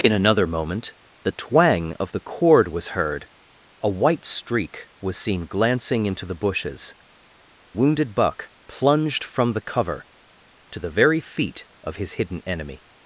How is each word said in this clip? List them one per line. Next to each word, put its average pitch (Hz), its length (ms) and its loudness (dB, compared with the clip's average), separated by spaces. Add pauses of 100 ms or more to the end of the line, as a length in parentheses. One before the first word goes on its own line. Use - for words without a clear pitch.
In 113 80 6
another 101 360 4
moment 82 480 -4 (260)
the 95 100 -2
twang 110 680 2
of 95 120 -4
the - 80 -6
cord 143 480 4
was 85 220 -4
heard, 76 400 -4 (540)
a 107 60 2
white 120 360 0
streak - 640 -4 (100)
was 95 160 -4
seen 92 300 -2
glancing 113 640 0
into 95 180 -4
the 87 160 -6
bushes, 92 540 -4 (800)
wounded 139 400 2
buck - 340 0 (160)
plunged 151 560 0
from 120 300 0
the 104 100 -2
cover, 87 460 -4 (640)
to - 80 -10
the 85 100 -6
very 123 320 4
feet - 480 -6 (160)
of 82 140 -8
his 95 160 -4
hidden 87 320 -4
enemy. 76 400 -8 (200)